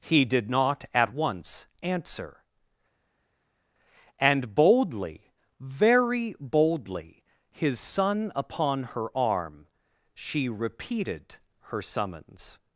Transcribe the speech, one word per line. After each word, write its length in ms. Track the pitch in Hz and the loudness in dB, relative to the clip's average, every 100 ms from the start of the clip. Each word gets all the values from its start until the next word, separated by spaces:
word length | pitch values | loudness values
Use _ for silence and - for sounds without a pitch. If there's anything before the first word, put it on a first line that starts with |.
He 240 | - 160 | 4 4
did 240 | 123 123 107 | 4 2 2
not 340 | 127 135 143 - | 0 0 -2 0
at 220 | 123 113 | 2 2
once 540 | 127 151 95 - - - _ | 0 -4 -4 -12 -16 -20 _
answer; 600 | 175 180 180 - 80 - _ _ _ _ _ _ _ _ _ _ _ _ _ _ _ _ _ _ | -6 -6 -6 -12 -12 -14 _ _ _ _ _ _ _ _ _ _ _ _ _ _ _ _ _ _
and 340 | 139 139 120 | 2 2 0
boldly 800 | 101 160 247 214 110 87 80 _ _ _ _ | 6 6 6 2 -2 -6 -8 _ _ _ _
very 760 | 135 135 214 247 240 240 233 - | -16 2 4 4 2 -2 -6 -8
boldly 840 | 135 151 156 165 95 90 80 _ _ _ _ | 0 4 4 2 -4 -8 -8 _ _ _ _
his 300 | - 151 120 | -2 -2 -2
son 520 | - - 196 208 214 | -4 0 0 0 -4
upon 500 | 135 - - 147 135 | -6 -6 -2 -2 -2
her 320 | 123 120 110 131 | -4 -6 -4 -2
arm, 520 | 120 95 85 73 73 _ _ _ _ | 0 0 -4 -12 -20 _ _ _ _
she 340 | - - 151 127 | -16 -6 -2 -2
repeated 840 | 104 113 - - 233 117 80 - - _ _ - | -2 -6 -6 -8 -4 -4 -6 -10 -20 _ _ -8
her 160 | 110 | -8
summons. 760 | - - 98 82 - - - - _ | -6 -4 -4 -6 -16 -20 -18 -20 _